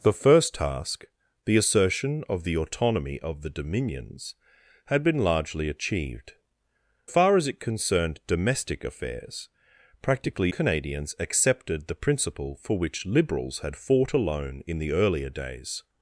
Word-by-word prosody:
The 105 - +6
first 160 +8 +7
task, 70 -3 -4 0.4
the 110 +1 +5
assertion 110 +8 +3
of 90 - -3
the 85 -1 -1
autonomy 80 -4 -1
of 80 -2 -8
the 80 - -7
Dominions, 75 - -5 0.5
had 140 +1 +2
been 165 -3 +3
largely 80 - 0
achieved. 75 - -5 0.7
Far 185 +3 +6
as 170 -6 +2
it 130 - -5
concerned 85 -8 0
domestic - - 0
affairs, 60 - -9 0.5
practically 100 -9 0
Canadians 75 -4 -1
accepted 130 - +2
the 85 0 -8
principle 100 - -1
for - - -2
which - - -3
Liberals 65 +2 0
had 75 - -7
fought 130 - +2
alone 70 - -1
in 85 -1 -5
the 75 -1 -3
earlier 80 -10 +2
days. 65 -1 -8
85 Hz, 135 wpm, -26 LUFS, -, 0.7 s, first